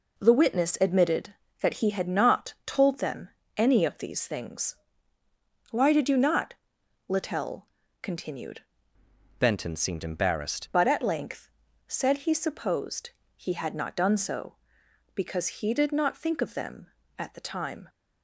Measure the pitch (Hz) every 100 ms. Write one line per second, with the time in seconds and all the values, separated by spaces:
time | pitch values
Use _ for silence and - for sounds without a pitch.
0 | _ _ 208 240 320 180 170 - 185 185
1 | 170 160 - - _ _ 180 - 214 202
2 | 175 185 240 - - - - - 277 269
3 | 165 - 180 _ _ - 240 247 160 -
4 | - - - 139 120 - - - _ _
5 | _ _ _ _ _ _ _ 226 277 302
6 | 262 269 277 180 - - _ _ _ _
7 | - 190 - 165 123 - _ _ _ _
8 | - 170 - 135 76 - _ _ _ _
9 | _ _ _ _ 123 104 - 80 - 82
10 | 82 80 95 80 73 - - 180 196 285
11 | 226 156 208 - - _ _ _ _ -
12 | 262 277 - 311 311 294 202 165 - -
13 | - _ _ _ - 170 165 156 117 -
14 | 190 214 - 131 - _ _ _ _ _
15 | _ - 180 180 175 - 214 240 294 302
16 | 302 - 320 330 - - - 64 170 _
17 | _ - 170 - - 190 147 - 170 _
18 | _ _